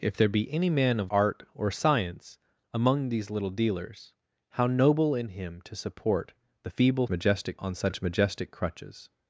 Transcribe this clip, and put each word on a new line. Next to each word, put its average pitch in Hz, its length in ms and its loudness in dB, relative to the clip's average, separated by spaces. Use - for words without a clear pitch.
If 107 160 -2
there 107 120 6
be 107 220 0
any 175 200 0
man 131 280 2
of 95 120 -4
art, 101 460 0
or 107 160 -2
science 113 680 -2
among 127 340 2
these 107 220 -4
little 101 180 -2
dealers, 98 640 -4
how 123 160 0
noble 147 480 2
in 120 160 -6
him 90 320 -10
to - 120 -14
support - 600 -4
the - 60 -10
feeble 131 440 2
majestic 98 500 0
on 95 160 -4
such - 260 -2
majestic 95 480 0
crutches! - 600 -8